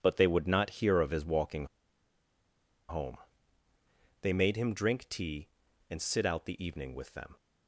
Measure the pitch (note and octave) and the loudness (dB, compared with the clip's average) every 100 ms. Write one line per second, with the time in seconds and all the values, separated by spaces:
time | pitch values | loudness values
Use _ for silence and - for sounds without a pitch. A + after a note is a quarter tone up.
0 | F#2+ - F#2 E2+ D#2 F#2+ G#2 - G#2+ F#2 | 2 6 6 6 2 2 0 0 2 4
1 | D2+ D#2+ D#2 D#2+ D2 D#2 C#2+ _ _ _ | 2 0 0 0 0 -6 -8 _ _ _
2 | _ _ _ _ _ _ _ _ - E2+ | _ _ _ _ _ _ _ _ -8 -6
3 | C2+ B1 - _ _ _ _ _ _ _ | -6 -10 -20 _ _ _ _ _ _ _
4 | _ _ G2 F#2 F#2+ G#2+ A#2+ G#2 G#2+ B2 | _ _ -2 4 2 2 -2 0 0 -2
5 | - - E2+ D2+ - _ _ _ _ E2 | -6 -8 -6 -6 -12 _ _ _ _ -8
6 | - - G2+ E2 - - F2 D2 C2+ B1+ | -4 0 0 -2 -6 -8 -8 -6 -10 -10
7 | C2 - - - _ _ | -12 -12 -14 -18 _ _